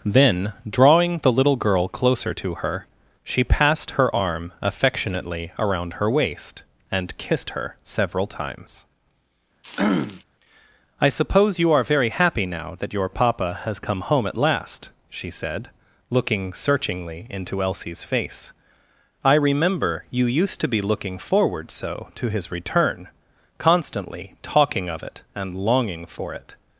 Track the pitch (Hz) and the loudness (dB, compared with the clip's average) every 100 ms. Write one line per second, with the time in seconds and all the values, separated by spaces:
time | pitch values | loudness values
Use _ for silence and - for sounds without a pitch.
0 | 104 110 139 90 101 - 110 113 135 170 | 4 6 6 4 -2 -6 -6 6 8 8
1 | 175 170 135 117 139 131 110 95 92 - | 4 2 2 4 4 2 2 2 0 0
2 | 127 127 - 85 95 85 80 92 - _ | 2 2 -2 -4 -6 -4 -4 -4 -10 _
3 | _ _ - - 123 - 147 156 - - | _ _ -4 -2 2 4 4 2 -2 0
4 | 131 - 92 80 87 - 101 - 131 - | 2 2 0 -2 -8 -4 -6 0 0 0
5 | 104 92 82 85 85 - 104 90 87 - | -4 -4 -4 -8 -8 -2 0 0 -4 -2
6 | 107 139 110 - - - - _ _ 95 | 0 2 0 -4 -14 -16 -20 _ _ -4
7 | 90 - - 160 - - 60 - - - | -4 -10 -4 -4 -2 -6 -8 -10 -6 -2
8 | 95 92 101 - 69 - - - - _ | 0 -2 -4 -6 -8 -8 -16 -20 -20 _
9 | _ _ _ _ _ _ - - 202 180 | _ _ _ _ _ _ -14 -2 2 2
10 | 123 92 _ _ _ _ _ _ _ _ | -2 -10 _ _ _ _ _ _ _ _
11 | 139 - 147 196 208 170 165 147 120 147 | 0 2 2 4 4 2 4 4 4 2
12 | 117 - 175 - 92 85 82 87 101 101 | 2 2 0 2 -4 -4 -8 -8 -4 -2
13 | 95 - 120 - 90 90 - 104 - 98 | -2 2 2 2 -4 -4 -6 -6 -4 -4
14 | 92 147 101 110 147 113 - - - _ | 0 0 0 0 0 0 -6 -14 -14 _
15 | _ - 90 - 82 82 - _ _ _ | _ -12 -10 -8 -6 -6 -10 _ _ _
16 | _ 123 120 104 95 - - 143 - 90 | _ 0 2 -2 -2 -2 0 0 0 -4
17 | 87 82 113 98 90 98 95 92 - 85 | -6 -10 -8 -8 -4 -2 -2 -2 -8 -10
18 | - 127 101 - - _ _ _ _ _ | -4 -4 -4 -10 -16 _ _ _ _ _
19 | _ _ 131 151 143 143 165 185 90 82 | _ _ 4 4 4 2 2 2 0 -2
20 | - 123 123 131 196 - - 110 101 107 | -4 0 2 2 0 -2 0 0 0 0
21 | 98 92 - 196 170 85 - - 87 - | -2 -8 0 2 2 0 -6 -6 -6 -6
22 | - - 120 101 - 87 - 175 135 90 | -10 -6 -2 -2 -4 -8 0 0 0 -2
23 | 92 _ _ _ _ _ 160 175 - 107 | -14 _ _ _ _ _ 2 2 0 -6
24 | 92 87 90 - - 156 143 104 90 80 | -6 -10 -12 -16 0 4 4 0 -4 -6
25 | - - _ 101 95 90 101 127 113 82 | -8 -14 _ -8 -6 -2 2 2 0 -6
26 | 82 - 90 76 - - _ | -10 -10 -8 -8 -14 -20 _